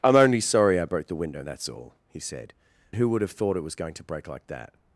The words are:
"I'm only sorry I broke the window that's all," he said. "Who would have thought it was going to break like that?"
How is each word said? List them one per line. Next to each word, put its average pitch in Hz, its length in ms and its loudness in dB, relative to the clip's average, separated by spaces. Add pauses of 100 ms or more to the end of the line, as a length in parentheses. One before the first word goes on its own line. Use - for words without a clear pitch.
"I'm 131 120 6
only 131 240 8
sorry 101 400 4
I 85 60 -2
broke 80 220 -4
the 90 80 -6
window 76 280 -8
that's 69 260 -10
all," 60 240 -16 (140)
he - 120 -20
said. - 340 -12 (440)
"Who 120 120 2
would 113 120 0
have 98 100 -2
thought 98 260 -2
it 90 40 -2
was 78 140 -10
going 80 200 -10
to - 80 -16
break 78 240 -10
like 67 200 -14
that?" 58 260 -14 (220)